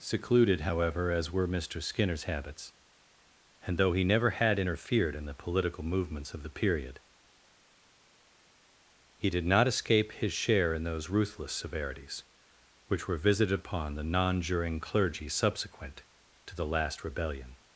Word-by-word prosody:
Secluded, 115 -9 +4
however, 85 +1 0
as 85 -1 0
were 95 +1 0
Mister 90 -2 -3
Skinner's 85 -3 -1
habits, - - -7 0.9
and 90 -2 -2
though 95 -2 +4
he 95 +1 +2
never 110 +6 +4
had 110 -3 +3
interfered 90 -1 0
in 75 0 -9
the 70 0 -9
political 85 +1 -2
movements 80 -4 -3
of 80 - -9
the 80 - -10
period, 75 - -2 2.2
he 100 - 0
did 90 -2 -1
not 100 +7 +6
escape 110 -3 +3
his 105 -7 -3
share 90 -5 +3
in 80 0 -4
those 80 -2 -4
ruthless 105 +2 -1
severities - - -6 0.6
which - - -2
were 90 - 0
visited 105 +4 +3
upon 85 -6 -4
the 75 - -6
non 90 +2 +1
juring 85 -1 -1
clergy - - -1
subsequent - - -2 0.4
to - - -13
the - - -3
last 80 -1 -1
Rebellion. 70 -6 -6
90 Hz, 145 wpm, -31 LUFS, 80-95 Hz, 2.2 s, not